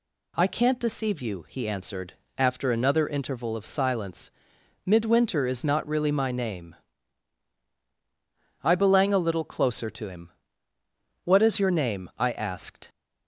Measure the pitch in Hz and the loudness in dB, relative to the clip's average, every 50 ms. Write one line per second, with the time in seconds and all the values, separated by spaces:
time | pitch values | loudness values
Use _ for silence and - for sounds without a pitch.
0 | _ _ _ _ _ _ _ - 180 196 - - 240 247 262 254 - 226 - - | _ _ _ _ _ _ _ 0 0 0 2 2 2 2 2 2 -2 -4 -2 -2
1 | 226 214 196 143 127 113 101 90 78 _ - 135 120 107 104 95 92 - 101 92 | -2 -2 -2 -2 -2 -4 -4 -4 -6 _ -6 -4 -2 -2 -2 -4 -6 -6 -6 -6
2 | 92 87 - _ _ _ _ - 135 127 - - - 131 117 113 123 135 143 160 | -6 -8 -12 _ _ _ _ 0 0 0 0 0 -2 0 0 2 2 2 2 2
3 | 151 - 143 143 131 - 135 117 120 113 110 110 101 - - - 135 131 127 117 | 0 0 -2 -4 -4 -4 -6 -4 -4 -4 -4 -4 -6 -6 -4 -2 0 0 0 -2
4 | 101 95 87 - - - _ _ _ _ _ _ _ _ _ _ _ 180 208 226 | -4 -6 -8 -12 -20 -20 _ _ _ _ _ _ _ _ _ _ _ 2 2 2
5 | 208 220 233 240 240 - - 156 131 123 127 120 - 147 143 151 - 147 151 151 | 4 4 4 4 4 2 2 0 0 0 -2 -2 0 0 0 0 0 -2 -2 0
6 | 151 147 147 143 135 131 123 123 123 113 98 90 85 82 82 _ _ _ _ _ | 0 0 0 0 0 -2 -2 -2 -4 -4 -6 -8 -12 -14 -18 _ _ _ _ _
7 | _ _ _ _ _ _ _ _ _ _ _ _ _ _ _ _ _ _ _ _ | _ _ _ _ _ _ _ _ _ _ _ _ _ _ _ _ _ _ _ _
8 | _ _ _ _ _ _ _ _ _ _ _ _ - 147 180 170 202 196 196 190 | _ _ _ _ _ _ _ _ _ _ _ _ 0 0 2 4 4 4 4 4
9 | 196 202 202 190 170 165 165 165 151 _ - - 143 127 113 - 117 110 - - | 4 4 2 2 0 0 0 -2 -4 _ -2 0 0 0 0 -2 -6 -8 -6 -6
10 | 113 95 90 87 85 85 _ _ _ _ _ _ _ _ _ _ _ _ _ _ | -8 -8 -8 -12 -14 -16 _ _ _ _ _ _ _ _ _ _ _ _ _ _
11 | _ _ _ _ _ 175 180 202 214 226 - - 196 190 180 165 139 120 104 95 | _ _ _ _ _ 2 4 6 6 4 2 2 2 2 2 2 2 0 -2 -2
12 | 92 - _ - 120 123 - - 107 95 92 - - - _ _ - - _ _ | -6 -10 _ -2 -2 -2 -2 -2 -4 -4 -6 -8 -10 -16 _ _ -20 -20 _ _
13 | _ _ _ _ _ | _ _ _ _ _